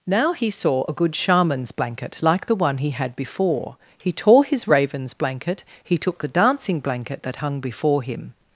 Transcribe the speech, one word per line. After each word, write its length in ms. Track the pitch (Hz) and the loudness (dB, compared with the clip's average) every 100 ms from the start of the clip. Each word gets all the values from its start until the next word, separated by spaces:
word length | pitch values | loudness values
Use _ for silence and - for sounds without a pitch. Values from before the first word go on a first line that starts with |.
| - | 0
Now 260 | 202 302 | 0 0
he 160 | 349 226 | 0 -4
saw 340 | - 160 131 - | -2 -2 0 -2
a 60 | |
good 200 | 151 170 | -2 -2
shaman's 580 | 151 - 180 170 131 123 | 0 2 4 4 0 -6
blanket 460 | - 123 117 143 - | -4 -6 -4 -10 0
like 240 | 160 180 - | 2 2 0
the 100 | 214 | 0
one 220 | 160 139 | 0 0
he 140 | 147 | -4
had 240 | 123 131 127 | -2 -6 -6
before. 600 | 131 - 190 139 87 - _ _ | -10 -2 0 0 -4 -14 _ _
He 160 | 185 | -6
tore 320 | - - 254 285 | 0 8 8 6
his 200 | 262 202 | -2 4
raven's 460 | 143 139 139 131 | 4 4 -2 -8
blanket. 520 | - 135 131 175 190 - - | -4 -4 -2 -4 -6 -10 -20
He 140 | - 170 | -2 0
took 260 | - - | 0 -4
the 60 | 143 | -2
dancing 520 | - 220 277 - 165 | 2 2 2 -2 -4
blanket 420 | 139 123 117 139 | -2 -6 -6 -8
that 140 | 131 - | -8 -6
hung 240 | 147 139 | -4 -4
before 420 | 127 - 156 143 | -6 -2 0 0
him. 320 | 123 113 117 - _ | -2 -8 -10 -18 _